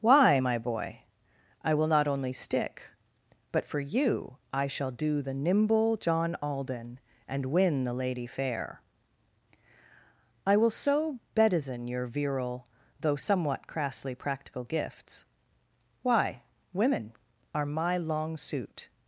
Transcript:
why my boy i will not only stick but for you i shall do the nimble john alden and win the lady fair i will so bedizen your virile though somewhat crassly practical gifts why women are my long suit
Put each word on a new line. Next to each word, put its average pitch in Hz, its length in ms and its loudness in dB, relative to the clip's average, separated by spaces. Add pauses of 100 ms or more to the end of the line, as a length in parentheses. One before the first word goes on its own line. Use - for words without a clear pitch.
why 220 380 8
my 127 200 2
boy 113 440 -4 (600)
i 156 120 2
will 156 140 2
not 151 180 4
only 139 240 0
stick - 520 -2 (680)
but - 160 -2
for 147 140 -2
you 147 560 -2 (160)
i 139 140 0
shall 135 240 -4
do 147 300 0
the 135 120 -4
nimble 214 640 2
john 165 440 0
alden 131 600 -6 (260)
and 135 200 -2
win 151 360 2
the 123 100 0
lady 127 320 -2
fair 123 560 -6 (1700)
i 202 80 6
will 220 160 4
so 285 480 0 (160)
bedizen 139 540 2
your 123 180 -2
virile 127 580 -2 (360)
though 147 160 2
somewhat 170 500 0
crassly 139 480 -4
practical - 480 -6
gifts - 640 -6 (760)
why 147 400 0 (320)
women 175 400 -2 (400)
are 151 120 -2
my 160 320 -2
long 160 400 -4
suit - 520 -6 (200)